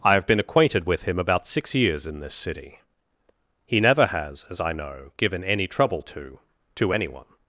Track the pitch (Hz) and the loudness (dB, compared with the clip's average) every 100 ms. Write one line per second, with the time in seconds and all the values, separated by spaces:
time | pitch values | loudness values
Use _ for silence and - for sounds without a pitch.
0 | 101 98 92 107 - 160 160 104 85 82 | 6 4 4 2 4 4 4 2 0 -2
1 | - 90 87 90 - 156 - 135 113 76 | 0 -2 0 0 0 -6 -2 0 0 0
2 | 76 76 73 - 92 - 69 - _ _ | -6 -10 -8 -8 -6 -10 -14 -20 _ _
3 | _ _ _ _ _ _ _ 110 113 143 | _ _ _ _ _ _ _ 2 4 4
4 | 120 85 73 71 - 90 82 78 73 67 | 2 2 -6 -10 -12 -4 -4 -4 -8 -12
5 | 69 - 104 87 92 101 92 - 139 82 | -16 -4 -2 -2 -2 -2 -2 0 0 0
6 | - - 69 67 _ _ _ - 101 104 | -8 -14 -14 -18 _ _ _ -2 0 0
7 | 82 65 - _ | -4 -8 -20 _